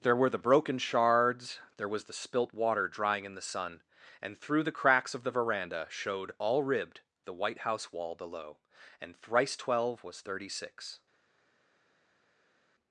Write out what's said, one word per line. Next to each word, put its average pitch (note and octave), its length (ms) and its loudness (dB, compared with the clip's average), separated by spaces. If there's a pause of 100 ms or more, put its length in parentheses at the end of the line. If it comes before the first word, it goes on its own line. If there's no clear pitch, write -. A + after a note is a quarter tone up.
There A#2+ 140 6
were B2+ 160 4
the G#2+ 80 -2
broken C3 400 4
shards; A#2+ 800 2 (180)
there G#2 120 -4
was G#2 160 -4
the - 80 -16
spilt - 420 -2
water G#2+ 340 2
drying G#2 380 -2
in G2 80 -10
the F#2+ 80 -12
sun, F2 420 -6 (380)
and G#2 160 -10
through D3+ 260 0
the D#3 80 -2
cracks C3 420 4
of B2 100 -8
the B2+ 80 -2
veranda G2 580 -2
showed, G2 480 -6
all B2 260 2
ribbed, A2+ 380 -2 (240)
the F#2+ 80 -8
white G#2 260 -2
house A2 320 -4
wall E2+ 240 -6
below, E2 440 -10 (420)
and F2 120 -14
thrice B2 440 0
twelve A#2+ 440 0
was F2+ 200 -14
thirty G2 280 -8
six! - 520 -12 (1900)